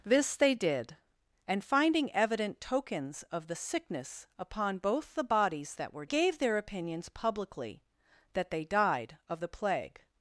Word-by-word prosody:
This 265 +6 +5
they 275 -2 +6
did; 155 - -1 0.5
and 190 +2 0
finding 295 +1 +4
evident 220 -1 +2
tokens 215 - -3
of 165 -1 -5
the 170 - -5
sickness 310 - -5
upon 195 +1 -2
both 215 +11 -1
the 310 - 0
bodies 200 - +2
that - - -7
were 150 +1 -10
gave 320 - +3
their 240 -7 +3
opinions 170 -5 -5
publicly 215 -4 -4 0.5
that 185 -1 -2
they 160 -2 -3
died 165 - +2
of 170 0 -6
the 175 - -4
plague. 205 +4 -3
205 Hz, 155 wpm, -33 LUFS, 170-255 Hz, 0.5 s, they